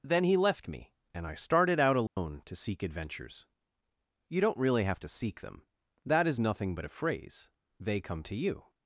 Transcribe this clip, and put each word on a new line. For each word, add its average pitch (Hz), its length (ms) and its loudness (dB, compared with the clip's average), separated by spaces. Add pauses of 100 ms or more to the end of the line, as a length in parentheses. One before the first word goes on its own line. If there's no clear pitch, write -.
Then 170 200 4
he 185 120 6
left 190 320 2
me, 67 260 -10 (200)
and 85 140 -6
I 78 100 -6
started 175 440 2
out 135 180 6
alone 85 480 -2
to 92 100 -12
seek - 280 -6
adventures. 76 640 -10 (800)
You 175 120 0
don't 214 160 2
really 123 280 4
have 95 160 0
to - 80 -10
seek - 320 -6
them, - 220 -14 (420)
that 160 220 2
is 131 140 0
nothing 101 360 0
but 87 100 -8
a - 40 -12
phrase, - 600 -6 (300)
they 104 200 -2
come 82 240 -6
to - 120 -8
you. 165 320 -4 (180)